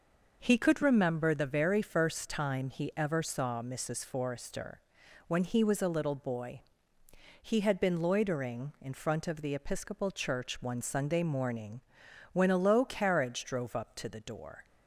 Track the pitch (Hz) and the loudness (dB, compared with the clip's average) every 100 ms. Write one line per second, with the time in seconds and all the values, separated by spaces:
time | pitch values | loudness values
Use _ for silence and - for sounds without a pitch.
0 | _ _ _ _ - 247 - 302 285 233 | _ _ _ _ 2 6 6 4 6 6
1 | 175 160 160 156 143 147 160 208 - 165 | 4 4 2 2 0 2 2 2 2 2
2 | 160 - - - 143 131 131 - 147 - | 0 -2 -6 -4 -2 -2 -4 -4 -6 -2
3 | 151 160 156 - 123 120 120 127 - 120 | 0 0 -2 -2 -2 -2 -6 -6 -6 -8
4 | - 135 127 117 - - - - _ _ | -6 -2 -2 -4 -8 -10 -10 -14 _ _
5 | - - - 170 180 226 214 202 185 160 | -20 -20 -2 0 2 4 4 2 0 0
6 | 147 139 135 123 123 131 _ _ _ _ | -2 -2 -4 -6 -6 -14 _ _ _ _
7 | - - - - - 226 202 190 190 175 | -20 -20 -20 -20 -2 2 2 4 2 2
8 | 170 196 202 151 127 120 139 - 135 127 | 2 2 2 -2 -2 -6 -8 -10 -12 -4
9 | 160 156 175 156 151 139 - 196 - 208 | -2 0 -2 -4 -4 -4 -2 -4 -4 -4
10 | 196 - - 127 - - 123 123 - 139 | -4 -4 -4 -2 -4 -6 -4 -4 -4 -2
11 | 143 170 170 135 127 117 104 117 _ _ | 0 0 0 0 -2 -4 -8 -14 _ _
12 | - - - 175 185 185 190 220 262 - | -20 -20 -6 2 4 4 4 4 2 0
13 | 196 170 123 123 - 127 120 120 107 - | 2 2 2 -4 -6 -4 -2 -6 -6 -8
14 | 117 113 - 101 76 - - _ | -10 -10 -12 -12 -12 -16 -20 _